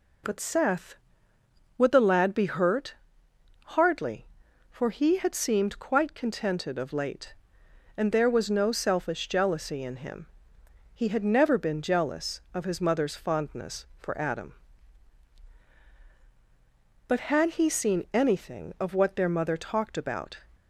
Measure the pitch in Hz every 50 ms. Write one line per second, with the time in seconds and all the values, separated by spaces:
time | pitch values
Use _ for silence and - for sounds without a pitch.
0 | _ _ _ _ - - 196 - - - - 330 320 220 185 170 - - - _
1 | _ _ _ _ _ _ _ _ _ _ _ _ _ _ _ - 247 254 - 269
2 | 233 196 185 180 180 196 190 226 208 165 - 160 185 175 202 277 - - - _
3 | _ _ _ - _ _ _ _ _ - - _ _ - - 320 330 359 311 -
4 | 156 123 107 - - - - - - _ _ _ _ _ - - 247 233 226 -
5 | 285 311 359 381 - 359 - - - - 220 202 202 202 - - - - 262 277
6 | 320 - - - - 226 214 - - 202 185 180 - 156 127 127 131 139 - 147
7 | 143 135 - - - - - - _ _ _ - - - - - _ - - -
8 | 214 208 214 226 233 247 240 233 208 202 208 202 202 220 233 - - 220 185 180
9 | - - 165 - - - - 185 190 196 170 156 - - 156 135 131 127 127 123
10 | 139 - - - 156 - - - - - - - - - - - - - - -
11 | 240 214 196 226 202 208 214 254 302 302 269 190 - 160 151 156 151 - 180 175
12 | 160 127 - - - - - - - _ - 180 165 185 175 - 180 165 165 160
13 | 151 143 - - - 180 160 156 151 143 - 123 98 - - - - - - -
14 | - - - - 151 143 120 117 90 - - - - - - _ - - - -
15 | - - _ - - _ _ - - - - - _ _ _ - - - - -
16 | - - - _ - - _ _ _ _ _ _ _ _ _ _ _ _ _ _
17 | _ - 247 240 - - 285 302 320 339 - - 330 311 - - - 214 190 175
18 | - - - 226 277 269 196 170 - - 127 104 78 - - _ 190 180 190 185
19 | 196 190 - - 185 175 170 165 165 165 160 160 - - - 220 220 - - 160
20 | 147 135 113 90 - - - - - - - _ _